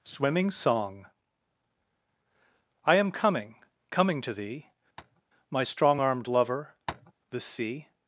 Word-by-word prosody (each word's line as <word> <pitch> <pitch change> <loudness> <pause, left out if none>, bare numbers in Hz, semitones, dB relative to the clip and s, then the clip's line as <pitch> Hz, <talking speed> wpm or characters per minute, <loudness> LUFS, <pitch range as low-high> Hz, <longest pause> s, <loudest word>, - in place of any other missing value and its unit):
SWIMMING 165 +8 0
SONG 100 - -1 1.8
I - - +8
am 200 0 +4
coming, 180 - 0 0.3
coming 180 -4 +2
to 120 -1 -5
thee, 110 +8 -11 0.8
My - - +1
strong 145 -1 +3
armed 130 -2 0
lover, 125 +4 0 0.5
the 125 - -6
Sea! 125 +7 -4
130 Hz, 105 wpm, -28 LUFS, 120-155 Hz, 1.8 s, I